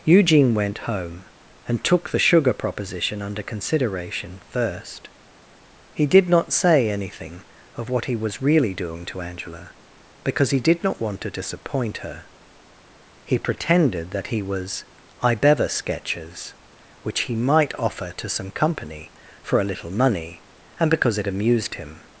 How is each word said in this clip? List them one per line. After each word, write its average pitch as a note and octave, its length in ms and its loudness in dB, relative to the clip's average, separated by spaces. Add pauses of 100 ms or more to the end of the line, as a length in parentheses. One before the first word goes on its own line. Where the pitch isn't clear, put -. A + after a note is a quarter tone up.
Eugene D3+ 520 6
went G#2 340 -2
home F2 360 -6 (420)
and A#2+ 160 -2
took - 260 2
the - 100 0
sugar C#3 340 4
proposition G2 680 -6
under G2+ 220 -6
consideration F#2+ 960 -4 (100)
first. - 600 -6 (840)
He D3+ 140 2
did F3+ 200 8
not F3 260 4
say D3 360 4
anything F2+ 540 -6 (340)
of A#2 140 -6
what B2 140 0
he B2+ 100 -2
was G#2+ 260 -4
really C#3 320 4
doing E2+ 320 -6
to F#2 160 -8
Angela, F2 520 -10 (500)
because C#3 260 0
he C#3 100 0
did E3 240 2
not F#3+ 160 -2
want G#2 220 -4
to G#2+ 80 -6
disappoint - 680 -4
her. D#2+ 260 -10 (1000)
He B2+ 140 2
pretended A2+ 720 2
that F#2+ 180 -6
he A2 140 -2
was F#2+ 440 -6 (380)
ibever A#2+ 460 4
sketches - 880 -8 (480)
which - 180 -4
he A#2+ 140 -4
might C#3 440 2
offer G2+ 360 -2
to - 140 -8
some G2 220 -6
company D#2 600 -4 (300)
for - 180 2
a G2 60 2
little F#2+ 260 -6
money F#2 500 0 (380)
and D#3+ 100 2
because A#2 300 2
it G2 80 -2
amused G#2+ 480 0
him. D#2 260 -12 (180)